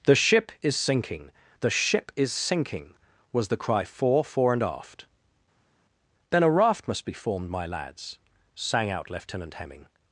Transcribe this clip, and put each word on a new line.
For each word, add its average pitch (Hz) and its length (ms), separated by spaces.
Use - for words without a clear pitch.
"The 139 80
ship - 360
is 147 120
sinking, 90 560
the 120 100
ship - 460
is 135 160
sinking," 107 640
was 120 160
the 117 80
cry 104 260
fore 131 400
fore 127 300
and 120 100
aft. - 440
"Then 170 140
a 160 80
raft 202 360
must - 180
be - 80
formed, 92 360
my 90 160
lads," 78 540
sang 110 380
out 87 180
Lieutenant 87 460
Hemming. 69 320